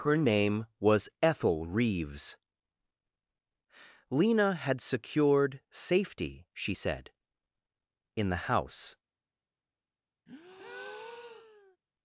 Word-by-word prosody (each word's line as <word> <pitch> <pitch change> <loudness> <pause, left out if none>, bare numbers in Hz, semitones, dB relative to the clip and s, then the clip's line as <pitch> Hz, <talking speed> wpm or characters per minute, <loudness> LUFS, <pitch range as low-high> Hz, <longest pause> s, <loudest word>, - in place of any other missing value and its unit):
Her 150 0 +3
name 105 -6 +2
was 105 0 +4
Ethel 130 - +2
Reeves. 85 -8 -1 1.7
Lena 200 - +3
had 135 -5 -3
secured 140 +2 +2
safety, 175 - -1
she - - -2
said, - - -4 1.1
in 105 -4 -1
the 90 - -4
house. - - -1
125 Hz, 70 wpm, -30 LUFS, 105-150 Hz, 1.7 s, was